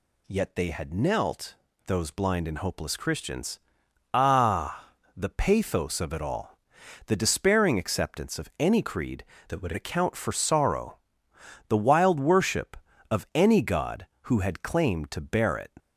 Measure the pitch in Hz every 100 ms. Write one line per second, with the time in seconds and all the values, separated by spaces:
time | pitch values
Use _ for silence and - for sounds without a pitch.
0 | _ _ _ 95 90 - 87 78 73 87
1 | 151 214 95 - - - _ _ - 92
2 | 82 - 95 90 80 78 95 - 78 -
3 | - 156 - 64 - - _ _ _ _
4 | _ 123 135 131 117 92 71 - - _
5 | _ - 95 - - 220 202 92 71 -
6 | 78 80 73 107 - _ _ - - -
7 | - 101 110 - 190 220 196 107 - -
8 | 78 - 69 - 78 - 160 226 - 90
9 | 67 67 - - _ - 90 85 - 175
10 | 180 - - - - 156 135 67 60 -
11 | _ _ _ _ - - _ 110 107 156
12 | 185 160 135 190 - 82 - - _ _
13 | _ 107 - 151 202 214 117 87 62 57
14 | - _ - 117 95 82 - 170 151 82
15 | 73 - 73 110 110 58 50 - _